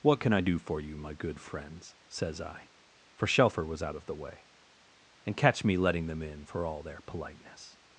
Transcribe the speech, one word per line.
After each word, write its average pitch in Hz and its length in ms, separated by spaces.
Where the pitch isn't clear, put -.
'What 147 200
can 117 100
I 101 80
do 90 180
for 78 220
you, 76 160
my 76 180
good 76 260
friends?' 78 560
says 82 320
I; 80 300
for - 120
Shelfer 104 400
was 80 180
out 76 140
of - 80
the 76 100
way, - 320
and 104 100
catch - 300
me 95 100
letting 87 300
them 80 160
in 76 240
for 87 200
all 78 180
their 73 220
politeness. - 720